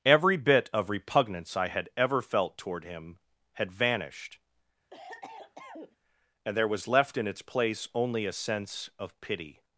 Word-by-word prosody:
Every 155 +8 +8
bit 140 -4 +5
of 105 -3 0
repugnance 100 - 0
I - - +1
had - - -5
ever - - +2
felt - - -1
toward 85 -2 -8
him 85 0 -14 0.3
had - - -4
vanished, 120 +5 -1 2.1
and 105 0 -4
there 110 0 +4
was 105 -4 -3
left 135 +4 +4
in 110 - -2
its 100 - -7
place 115 -4 -2
only 120 -2 -1
a 95 - -4
sense 105 -3 -5
of - - -11
pity. 75 -4 -8
110 Hz, 145 wpm, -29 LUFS, 95-120 Hz, 2.1 s, Every